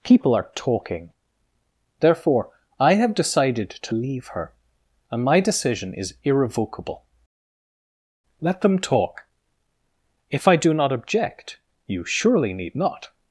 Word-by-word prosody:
People 245 - +6
are 115 - -1
talking. 85 -1 -4 0.9
Therefore, 165 +1 +3 0.3
I - - +6
have 225 +1 +2
decided 130 - +1
to 115 - -5
leave 125 +3 -4
her, - - -9 0.6
and 120 +1 -3
my 175 +7 +6
decision 120 - -1
is 95 0 -8
irrevocable." 130 -6 -2 1.4
"Let 180 +3 -2
them 195 -3 +4
talk. 180 - -1 1.0
If - - -4
I 180 -3 +9
do 165 -1 +3
not 140 -3 +1
object, 120 -3 -4 0.3
you 90 -3 -6
surely 220 - +2
need 90 -2 -9
not." - - -3
135 Hz, 120 wpm, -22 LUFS, 110-180 Hz, 1.4 s, I